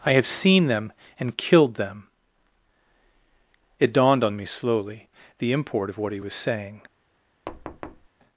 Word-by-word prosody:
I - - +3
have 130 -3 +4
seen 190 -3 +6
them 110 -3 -3 0.3
and 125 -2 -7
killed 150 -10 +4
them!" 100 0 -9 1.7
It - - +1
dawned 130 -1 +3
on 105 -2 -1
me 100 -1 -11
slowly, 110 -2 -4 0.3
the 120 - -3
import 130 -8 -4
of 105 - -18
what 105 -1 -5
he 100 - -9
was 100 0 -7
saying. 105 -2 -2
110 Hz, 135 wpm, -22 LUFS, 105-130 Hz, 1.7 s, seen